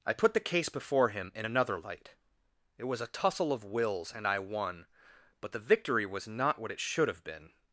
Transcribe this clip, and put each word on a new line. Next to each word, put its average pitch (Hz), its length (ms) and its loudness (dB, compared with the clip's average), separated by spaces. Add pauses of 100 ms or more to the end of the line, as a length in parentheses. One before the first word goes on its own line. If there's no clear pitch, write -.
I - 80 2
put 220 200 4
the 226 60 2
case 175 300 0
before 131 400 4
him 98 260 -6
in 110 120 -4
another 113 340 2
light. 92 360 -12 (640)
It 113 80 -8
was 123 160 -2
a 117 60 -4
tussle 175 460 0
of 107 120 -2
wills 101 480 0
and 107 140 -4
I 98 120 2
won; 98 480 -4 (540)
but 104 100 -6
the 117 80 -6
victory 113 480 2
was 95 200 -6
not 127 320 -2
what 110 120 -8
it 95 100 -8
should - 280 2
have 87 160 -8
been. 78 260 -12 (220)